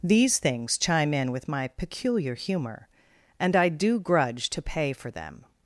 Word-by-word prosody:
These 225 +7 +5
things 120 - 0
chime 160 -4 +2
in 135 -3 -1
with 130 0 -7
my 140 -3 -3
peculiar 180 - -3
humor, 135 - -5 0.5
and 180 +2 +2
I 180 -1 +6
do 210 +9 +1
grudge 145 - +1
to - - -4
pay 150 -4 -3
for 120 -1 -12
them. 80 -6 -13
150 Hz, 170 wpm, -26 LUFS, 125-180 Hz, 0.5 s, I